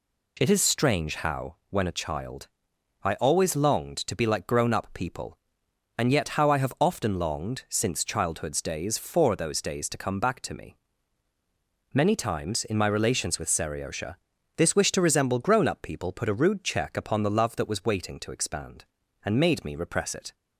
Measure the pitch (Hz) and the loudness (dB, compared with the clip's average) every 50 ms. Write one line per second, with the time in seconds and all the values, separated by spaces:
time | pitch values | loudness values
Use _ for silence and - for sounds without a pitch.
0 | _ _ _ _ _ _ _ - 135 127 208 196 - - - - - 135 104 87 | _ _ _ _ _ _ _ 0 4 4 4 4 4 2 2 4 4 4 4 2
1 | 78 78 - - - 82 73 65 64 67 - _ _ _ - 98 92 87 - - | 0 -2 -6 -2 -2 -2 -2 -2 -8 -10 -12 _ _ _ 0 0 0 0 -2 -4
2 | - - 78 69 65 64 64 69 - _ _ _ _ _ _ _ _ _ _ _ | -6 -4 -4 -6 -6 -8 -12 -14 -14 _ _ _ _ _ _ _ _ _ _ _
3 | - 98 208 - 117 131 160 185 190 175 - 143 143 147 131 87 71 69 139 - | -2 -2 0 2 4 4 4 4 2 2 2 2 4 4 2 2 -2 -6 -8 -8
4 | - - 101 - 120 110 107 98 - - 123 120 117 120 117 101 - - - - | -8 -8 -2 0 2 2 2 0 0 0 2 2 4 4 2 0 -2 -4 -8 -6
5 | 92 82 - - 57 53 - _ _ _ _ _ _ _ _ _ _ _ _ - | -6 -6 -6 -8 -10 -10 -12 _ _ _ _ _ _ _ _ _ _ _ _ 0
6 | 117 123 135 147 - - - - 151 147 143 139 135 127 - _ 143 175 175 - | 2 2 2 2 0 0 0 2 4 4 4 4 2 -2 0 _ 2 2 2 0
7 | - 107 98 90 87 80 76 71 82 104 131 - - _ - - - 98 78 - | -2 0 0 0 0 -2 -2 -2 -4 -6 -6 -8 -8 _ -4 -2 -2 -2 -2 -2
8 | - - - 110 95 85 80 - - 78 76 - - 95 80 78 85 107 110 - | -6 -4 -2 -2 -2 -2 -2 -6 -8 -6 -6 -4 -4 -4 -4 -4 -2 -4 -4 -4
9 | - - - 180 160 120 98 - 85 78 71 - - - 73 71 71 - - - | -6 -2 2 4 4 4 4 0 -2 -4 -4 -4 -6 -6 -6 -6 -8 -8 -8 -6
10 | - 98 95 98 98 123 131 - - - - - 101 95 - _ _ _ _ _ | -6 -4 -2 0 0 -2 -2 -4 -10 -12 -10 -12 -12 -18 -20 _ _ _ _ _
11 | _ _ _ _ _ _ _ _ _ _ _ _ _ _ _ _ _ _ - 131 | _ _ _ _ _ _ _ _ _ _ _ _ _ _ _ _ _ _ 0 2
12 | 151 196 220 - - 104 85 73 73 87 117 - - - 107 107 104 104 104 107 | 2 4 2 0 -2 -4 -4 -4 -4 -4 -4 -4 -4 -2 0 2 2 2 2 2
13 | 110 117 127 - - 101 - - - - - - 85 76 73 71 69 69 - - | 2 2 0 0 -2 -4 -4 -4 -2 -2 -2 -2 -2 -4 -4 -6 -8 -8 -8 -8
14 | - 67 - _ _ _ _ _ _ _ _ - 160 160 - 202 190 - - 196 | -10 -10 -12 _ _ _ _ _ _ _ _ 2 2 4 4 4 2 4 2 4
15 | 175 170 147 151 135 127 123 123 - 185 214 220 160 104 - _ - - 78 - | 4 4 4 4 4 2 0 0 2 4 4 4 4 2 0 _ -8 -10 -8 -6
16 | - 90 - - 120 107 101 104 147 196 220 185 _ - - 95 76 - - - | -6 -6 -4 -2 -2 -2 2 4 4 2 2 2 _ -4 -2 -2 -4 -2 -6 -8
17 | - - 110 107 104 104 104 110 113 117 - - 113 95 107 101 _ 117 104 92 | -2 0 0 0 2 2 2 2 2 2 0 -4 -2 -2 -4 -2 _ 0 0 0
18 | - - 69 - - - 65 - - - - 76 69 64 62 - - _ _ _ | -4 -8 -12 -10 -10 -12 -6 -6 -6 -6 -6 -8 -8 -12 -16 -20 -20 _ _ _
19 | _ _ _ _ - 98 104 127 165 180 143 - - 73 73 73 85 - - 87 | _ _ _ _ -2 0 2 2 2 2 0 -2 -4 -8 -6 -6 -6 -4 -4 -4
20 | - - - - - - _ _ _ _ _ | -4 -4 -10 -10 -12 -16 _ _ _ _ _